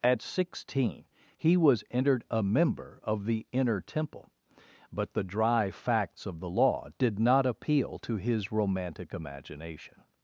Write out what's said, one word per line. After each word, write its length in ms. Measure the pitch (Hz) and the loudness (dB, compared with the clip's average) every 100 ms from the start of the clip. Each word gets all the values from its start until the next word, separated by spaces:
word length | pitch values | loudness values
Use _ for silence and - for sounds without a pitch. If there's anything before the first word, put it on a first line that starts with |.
At 180 | 123 123 | 2 2
sixteen 840 | - - 180 - - 135 117 69 - _ _ _ | -2 -4 -4 -6 -4 -2 0 -2 -16 _ _ _
he 200 | 160 180 | 2 6
was 260 | 160 120 - | 6 4 0
entered 320 | 127 135 131 - | 0 2 0 0
a 140 | 113 | 0
member 560 | 98 117 170 139 67 - | 2 4 2 0 -8 -10
of 220 | - 107 | -4 -2
the 200 | 101 110 - | 0 -2 -2
Inner 300 | 131 127 104 | 0 0 0
Temple, 500 | - 156 156 - - _ _ - - - - | -2 -4 -4 -8 -18 _ _ -20 -20 -20 -10
but 220 | - 104 | -6 -2
the 100 | - | -2
dry 480 | 98 101 110 117 101 | -2 0 2 2 0
facts 540 | - - 113 101 - 104 | -4 0 0 0 -6 -10
of 140 | 82 | -6
the 100 | 90 | -4
law 400 | 95 131 71 - - | 2 2 0 -8 0
did 220 | 123 101 | 0 4
not 260 | 117 135 131 | 4 4 2
appeal 520 | 117 - 147 - - | -2 0 0 0 -6
to 180 | - 107 | -6 -4
his 340 | 107 113 98 | 0 -2 0
romantic 640 | 110 101 95 90 78 87 | 0 0 0 -4 -8 -8
imagination. 840 | 90 78 69 - 73 82 78 - - _ _ | -8 -8 -10 -10 -10 -10 -10 -16 -20 _ _